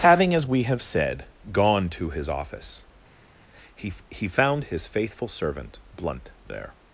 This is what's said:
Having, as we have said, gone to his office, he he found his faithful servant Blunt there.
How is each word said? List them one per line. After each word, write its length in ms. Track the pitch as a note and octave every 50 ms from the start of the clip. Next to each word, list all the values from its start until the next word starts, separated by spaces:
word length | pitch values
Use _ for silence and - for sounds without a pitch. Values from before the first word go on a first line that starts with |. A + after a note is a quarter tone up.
Having, 320 | - F3 F3 F3 F#3+ F3+ F3
as 140 | E3 D3
we 160 | B2+ C3 C3 A#2+
have 180 | A#2+ C3 A#2+
said, 460 | - - - E2+ D2 C2+ C2 C#2 - - _ _ - G#2
gone 380 | F#2+ G2+ G2+ G#2+ G#2 G2 F#2 F2
to 220 | - - F2+ D#2+
his 180 | C#2+ D#2 C#2+ D2
office, 560 | C#2 C#2 D2 - - - - - - - - - - - - - - - - _ _ - - - - - - - _
he 160 | - - G2+ F#2+ - - -
he 180 | - - A2 F#2
found 360 | - - C3+ C#3 C#3+ D3 C#3
his 220 | - F2+ D#2+ -
faithful 400 | - - G#2+ A2 A2 - - B2
servant 540 | A2+ - - E2+ D2+ C#2 C2 A#1+ A1 - - - - -
Blunt 360 | - F2 D#2+ C2 B1 - - - _ -
there. 300 | - G#1 G1+ G1+ - - _ _ _